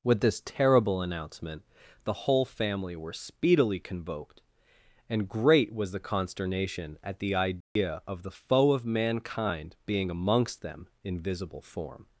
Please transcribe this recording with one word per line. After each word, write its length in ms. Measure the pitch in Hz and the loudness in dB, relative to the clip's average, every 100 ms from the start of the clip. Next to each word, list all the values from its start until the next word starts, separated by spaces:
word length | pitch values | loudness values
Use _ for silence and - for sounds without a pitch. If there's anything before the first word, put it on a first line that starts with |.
With 180 | 120 117 | 2 4
this 200 | 120 - | 4 2
terrible 600 | - - 135 127 101 92 | -10 2 6 6 6 0
announcement 580 | 90 85 76 - 82 78 _ _ - _ | -2 -4 -8 -10 -10 -10 _ _ -20 _
the 200 | - 101 | -6 -2
whole 200 | - 131 | 2 2
family 500 | 127 - 107 98 92 | 2 -2 -2 -2 -6
were 180 | 82 80 | -8 -10
speedily 640 | - - _ 170 170 117 92 | -10 -14 _ 4 6 4 0
convoked, 640 | - 90 82 76 73 _ _ _ _ _ _ _ _ | -6 -8 -6 -8 -10 _ _ _ _ _ _ _ _
and 220 | 113 95 | -4 -2
great 420 | 110 127 156 113 | 2 6 6 4
was 200 | 113 101 | -4 -6
the 80 | 95 | -6
consternation 960 | - 98 92 - 92 92 95 - 78 78 | -4 -2 -2 -4 -4 -2 -2 -6 -10 -10
at 160 | 98 95 | -12 -6
the 160 | 101 | -2
idea 680 | 95 95 90 _ 104 92 76 - | 0 0 -4 _ 0 0 -4 -8
of 160 | 92 | -10
the 80 | 92 | -10
foe 400 | - _ 131 143 | -16 _ 4 4
of 120 | 139 | 2
mankind 920 | 117 110 113 113 - - 107 82 80 - | 0 0 0 -2 -4 -4 -2 -4 -8 -12
being 240 | - 101 92 | -4 -2 -2
amongst 540 | 85 92 117 120 - | -2 2 2 2 -4
them 240 | 78 76 - _ | -12 -12 -18 _
in 180 | 98 90 | -8 -6
visible 400 | 87 90 87 80 | -4 -6 -8 -12
form. 460 | - - 80 - - _ | -12 -10 -10 -12 -20 _